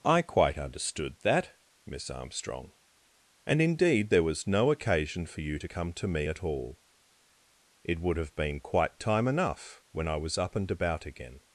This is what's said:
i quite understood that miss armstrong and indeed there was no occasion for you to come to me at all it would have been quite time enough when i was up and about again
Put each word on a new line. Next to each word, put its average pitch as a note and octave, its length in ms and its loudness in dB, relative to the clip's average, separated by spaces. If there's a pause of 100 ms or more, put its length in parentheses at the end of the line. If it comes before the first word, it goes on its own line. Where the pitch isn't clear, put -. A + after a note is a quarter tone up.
i E3 200 4
quite D2+ 340 4
understood C#2 640 -6
that C#3+ 320 2 (320)
miss - 240 -10
armstrong B1+ 640 -10 (720)
and D3+ 160 2
indeed D#3+ 480 4
there F2+ 140 6
was D#2+ 240 -2
no G#2+ 240 4
occasion E2+ 560 0
for - 140 -10
you D2+ 180 -4
to F2 100 -8
come F2 280 -6
to - 140 -6
me D#2 220 -2
at D#2+ 160 -6
all C2+ 380 -4 (1000)
it E2+ 160 0
would E2+ 180 0
have D#2+ 180 -4
been D2 240 -2
quite - 400 0
time A2+ 280 2
enough - 640 -4
when D#2+ 160 -2
i D#2 100 0
was D#2+ 200 -4
up F2+ 180 -2
and G2 140 -2
about E2+ 360 -2
again C2 340 -14 (140)